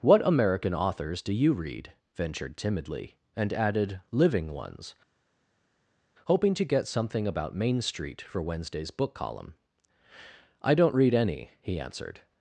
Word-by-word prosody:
"What 210 +3 +8
American 100 - +3
authors 90 -2 -2
do 100 - -5
you 140 +10 +4
read?" 80 - -8 0.2
ventured 80 -2 -5
timidly, 105 -2 -5 0.2
and 105 -2 -1
added 105 -3 0
"living 115 - +3
ones" 70 - -11 1.3
hoping 190 +4 +4
to 195 +1 0
get 135 -1 +1
something 115 -2 -2
about 80 -5 -4
"Main 120 +5 +1
Street" - - -5
for - - -6
Wednesday's 80 -1 -6
book - - -3
column. - - -9 1.1
"I 145 +2 +5
don't 165 -4 +6
read 130 -2 +6
any," 115 -5 +1
he - - -5
answered. - - -10
105 Hz, 140 wpm, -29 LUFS, 90-135 Hz, 1.3 s, What